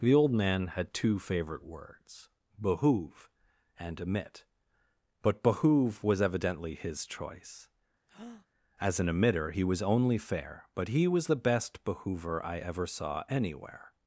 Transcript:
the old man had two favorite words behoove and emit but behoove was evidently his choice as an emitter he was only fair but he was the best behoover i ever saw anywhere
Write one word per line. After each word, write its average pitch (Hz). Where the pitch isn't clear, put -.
the 123
old 147
man 95
had -
two 107
favorite 80
words -
behoove 101
and 85
emit 92
but 101
behoove 127
was 104
evidently 87
his 78
choice -
as 98
an 90
emitter 85
he 92
was 90
only 117
fair 76
but 92
he 156
was 175
the 143
best 120
behoover 85
i 85
ever 87
saw 76
anywhere -